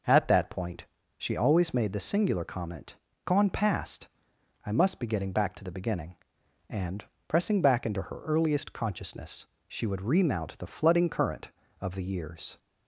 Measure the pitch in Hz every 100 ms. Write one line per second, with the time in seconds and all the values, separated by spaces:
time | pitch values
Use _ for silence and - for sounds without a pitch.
0 | - 143 - 95 - - 87 - - _
1 | _ _ - 101 120 165 170 127 107 98
2 | - 202 196 95 82 92 85 85 - -
3 | _ _ - 196 202 - 208 113 - -
4 | - _ _ _ _ _ - 110 185 -
5 | 113 104 98 98 101 - 92 90 101 92
6 | 80 92 _ _ _ _ _ 107 90 98
7 | - _ _ 170 - 208 151 127 113 98
8 | - 73 - 156 160 147 - - 110 -
9 | - - 73 - - _ _ - 110 95
10 | 101 170 175 90 80 - 90 - 156 170
11 | 175 - 113 73 - _ _ _ 95 92
12 | 92 95 78 85 - - _ _